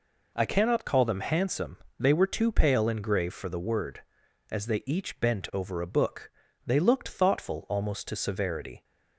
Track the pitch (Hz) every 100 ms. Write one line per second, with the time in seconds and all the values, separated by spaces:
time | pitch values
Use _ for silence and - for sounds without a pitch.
0 | _ _ _ 117 117 - 226 240 - 135
1 | 117 98 - 160 190 - 73 - - _
2 | 127 156 190 - 226 - 151 127 110 110
3 | 104 101 87 - 92 87 92 110 76 -
4 | - _ _ _ _ 107 104 107 - 170
5 | - - 120 107 - 98 95 87 87 143
6 | 127 - - _ _ _ - 135 185 254
7 | - - 185 - - 78 - 101 104 101
8 | - 104 - 98 95 80 65 60 _ _
9 | _